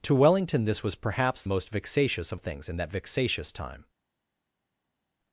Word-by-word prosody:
To 145 Hz, -, +3 dB
Wellington 155 Hz, -, +5 dB
this 110 Hz, 0 st, 0 dB
was 105 Hz, -, -3 dB
perhaps 130 Hz, +4 st, -1 dB
most 95 Hz, -2 st, -2 dB
vexatious 110 Hz, -, +1 dB
of -, -, -8 dB
things 75 Hz, +4 st, -9 dB
in 85 Hz, -, -7 dB
that 85 Hz, -3 st, -5 dB
vexatious -, -, 0 dB
time. -, -, -11 dB
110 Hz, 145 wpm, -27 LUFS, 95-135 Hz, -, Wellington